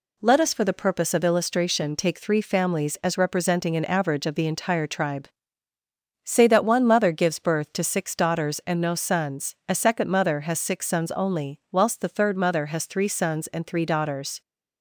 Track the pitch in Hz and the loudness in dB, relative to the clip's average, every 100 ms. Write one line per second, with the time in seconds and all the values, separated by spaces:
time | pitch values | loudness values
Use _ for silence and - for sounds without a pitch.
0 | _ _ 208 285 320 - 196 - 196 180 | _ _ 4 4 4 2 0 0 -2 0
1 | 165 170 175 175 170 180 175 - 151 151 | 0 2 2 0 0 -2 0 -2 -2 -2
2 | 180 - - 214 - 190 180 165 147 - | -2 -2 0 0 2 0 0 0 -2 -2
3 | 185 180 185 185 175 175 175 165 160 185 | -4 0 0 0 0 0 0 -2 0 0
4 | 180 147 160 147 160 156 - 170 151 - | 0 -2 -2 -2 -2 -2 -2 -2 -2 -4
5 | 151 139 - _ _ _ _ _ _ _ | -4 -4 -10 _ _ _ _ _ _ _
6 | _ _ - - 233 220 214 240 240 226 | _ _ -2 4 6 6 4 4 6 6
7 | 196 160 170 - - 156 151 - 165 196 | 4 2 0 0 0 0 -2 -4 -2 -4
8 | - - 170 165 147 147 - 175 170 170 | -6 -2 0 0 -2 -4 -4 -2 -2 -2
9 | - 180 147 139 - - - 185 226 233 | -2 -2 -2 -6 -10 -10 -6 0 0 0
10 | 196 190 185 147 151 165 - 185 - 175 | 0 2 2 -2 -2 -4 -4 -4 -2 -2
11 | 165 - 190 175 139 147 _ 185 220 - | -2 -2 -2 -2 -6 -10 _ 2 2 0
12 | 214 - 208 190 180 170 147 160 - 190 | -6 0 0 2 0 0 -2 -6 -4 -2
13 | 202 - 170 160 - 165 165 170 165 156 | -2 0 -2 -2 -6 -8 -4 -4 0 0
14 | 151 139 143 - _ _ _ _ | -2 -6 -8 -12 _ _ _ _